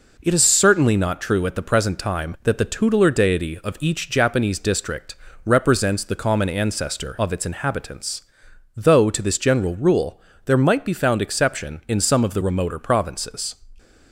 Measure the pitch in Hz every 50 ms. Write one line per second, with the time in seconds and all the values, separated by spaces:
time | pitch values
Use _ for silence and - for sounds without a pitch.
0 | _ _ _ - - 170 170 165 - - - - 190 196 202 165 143 117 107 98
1 | 92 87 90 - - - 110 95 90 92 - - 87 - 117 113 104 107 87 -
2 | - 107 92 82 78 82 85 - _ - 113 - 110 - - - 214 226 220 214
3 | 196 175 117 - 104 95 92 82 85 80 80 82 - 104 - - 147 165 165 -
4 | - - - 131 117 120 - 127 117 104 95 - - 107 95 - - - 80 64
5 | - - - - - - - - - 110 120 127 - 139 131 104 107 98 98 101
6 | - - 101 - - 113 110 107 98 92 82 101 107 107 - - - 71 - -
7 | - 67 - - 107 90 90 85 - 90 85 - - 139 127 85 - - 71 62
8 | - - - - _ _ _ _ - - - - - _ _ 117 107 156 165 131
9 | 107 110 - - 101 101 - - - 131 131 127 98 87 87 95 135 180 170 101
10 | 71 69 - _ _ _ _ _ _ - 135 131 131 160 220 277 - 208 180 -
11 | - 127 117 107 101 - - - 143 131 - - - 73 76 82 _ - 113 101
12 | - - 139 127 117 101 95 101 92 95 90 92 90 85 80 80 - - 127 110
13 | 85 - 67 - - - - - - - - _ - - - - - _ _ _
14 | _ _